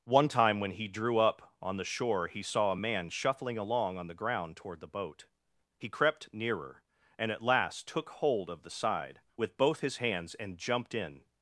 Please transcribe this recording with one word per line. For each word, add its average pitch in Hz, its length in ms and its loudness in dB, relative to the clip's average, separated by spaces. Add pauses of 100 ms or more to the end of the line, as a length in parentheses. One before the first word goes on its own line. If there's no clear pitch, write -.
One 135 220 8
time 110 320 6
when 101 120 -2
he 101 160 -6
drew 110 320 0
up - 420 2
on 95 160 -4
the 92 60 -4
shore 101 420 0
he 98 160 -10
saw 104 300 2
a 95 100 0
man 98 300 -2
shuffling 131 480 -2
along 104 400 -2
on 87 100 -8
the 85 60 -12
ground 92 420 -4
toward 85 240 -12
the 80 80 -14
boat. 90 380 -8 (520)
He 117 120 -10
crept - 420 0
nearer, 104 520 -6 (340)
and 110 120 -2
at - 120 -6
last 120 440 0
took - 220 -6
hold 110 400 0
of 82 140 -10
the 85 80 -16
side 82 500 -4 (180)
with 113 200 -2
both 147 220 2
his 139 180 -4
hands 92 380 -4
and 95 240 -10
jumped 123 340 -2
in. 78 300 -6 (180)